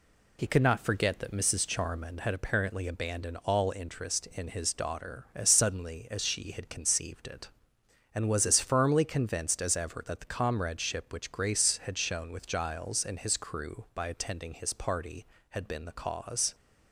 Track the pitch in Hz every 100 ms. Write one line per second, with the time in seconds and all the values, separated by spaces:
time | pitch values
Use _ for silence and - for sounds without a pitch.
0 | _ _ _ - 120 147 131 107 - 101
1 | 101 - - 101 - 98 - - 85 85
2 | 82 87 113 92 - 110 95 95 90 85
3 | 85 87 85 85 - 101 95 98 85 -
4 | - - - - 85 92 82 - - 82
5 | 92 127 - - - - 110 92 85 82
6 | 117 104 - - - - - - 80 -
7 | 85 - - - - _ _ _ _ _
8 | _ 107 110 107 90 - - 131 135 151
9 | 156 143 117 87 80 - 90 87 82 -
10 | - 87 - - 123 120 85 80 - 82
11 | - 82 - - 101 107 - - - 90
12 | - 85 82 87 - 92 82 80 92 -
13 | - 95 110 - - 78 76 - - -
14 | 85 87 - 87 85 80 - - - 87
15 | 85 80 - - _ 104 92 78 85 -
16 | - 82 - 117 - - _ _ _